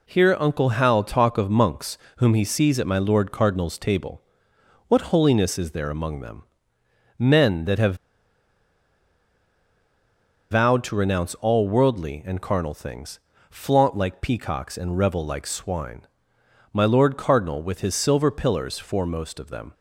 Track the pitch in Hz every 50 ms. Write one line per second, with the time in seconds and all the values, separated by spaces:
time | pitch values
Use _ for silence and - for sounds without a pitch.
0 | _ _ - 180 185 185 185 - 151 147 147 - 135 127 113 113 135 127 117 107
1 | 98 - - 127 120 117 - - 101 95 104 117 117 90 69 - - - - _
2 | - - _ - 123 117 110 110 101 - - - 151 147 139 123 - 90 95 95
3 | 98 101 107 107 101 92 - - 113 104 92 92 87 80 - - - 107 101 90
4 | - - - - _ _ _ _ _ _ _ _ _ _ _ _ _ _ 226 262
5 | - - - 165 156 147 127 110 95 90 - - 87 80 - 85 73 73 76 78
6 | 80 80 76 69 64 57 55 53 _ _ _ _ _ _ _ _ _ _ _ _
7 | _ _ _ - 120 131 147 156 147 110 90 82 80 87 98 101 113 101 92 -
8 | _ _ _ _ _ _ _ _ _ _ _ _ _ _ _ _ _ _ _ _
9 | _ _ _ _ _ _ _ _ _ _ _ _ _ _ _ _ _ _ _ _
10 | _ _ _ _ _ _ _ _ _ _ 107 113 117 120 127 123 120 - 117 104
11 | 98 98 95 90 87 - - - - 110 117 117 104 98 101 120 135 135 120 95
12 | 82 73 71 76 - 92 92 92 - - 104 92 82 76 73 - - 73 60 60
13 | 67 - - _ _ _ _ _ _ _ - - - - 139 139 135 135 - 101
14 | 95 95 - _ - - 127 104 - - 80 67 65 - - - 90 90 87 90
15 | 98 98 87 87 78 76 71 73 - - - - - 101 90 82 71 60 58 -
16 | _ _ _ _ _ _ _ _ _ _ _ _ _ _ - 104 104 107 117 127
17 | 139 143 135 - - - 139 123 95 80 71 73 80 92 92 - - 98 - -
18 | - 143 143 147 147 143 - - - 135 98 78 64 67 - - - - - 98
19 | 90 87 82 80 80 - - - 69 67 64 57 57 60 - _